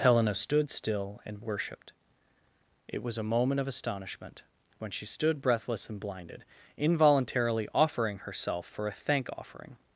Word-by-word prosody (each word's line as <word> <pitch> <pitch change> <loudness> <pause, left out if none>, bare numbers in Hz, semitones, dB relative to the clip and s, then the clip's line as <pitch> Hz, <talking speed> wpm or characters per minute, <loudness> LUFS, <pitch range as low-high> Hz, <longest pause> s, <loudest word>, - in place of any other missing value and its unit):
Helena 115 -4 +6
stood 150 +8 +2
still 100 -2 -2
and 105 0 -10
worshipped. 105 -3 -5 1.0
It - - -6
was 115 -2 -3
a - - -2
moment 120 +5 +2
of 135 - -1
astonishment, 100 -7 -5 0.4
when - - -6
she - - -5
stood 155 -3 0
breathless 115 -3 +1
and 105 -2 -7
blinded, 95 -5 -9 0.3
involuntarily 135 -8 +4
offering 115 -10 +2
herself 85 - -2
for 105 - -5
a 105 - -4
thank 140 0 0
offering. - - -14
115 Hz, 145 wpm, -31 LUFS, 105-135 Hz, 1.0 s, Helena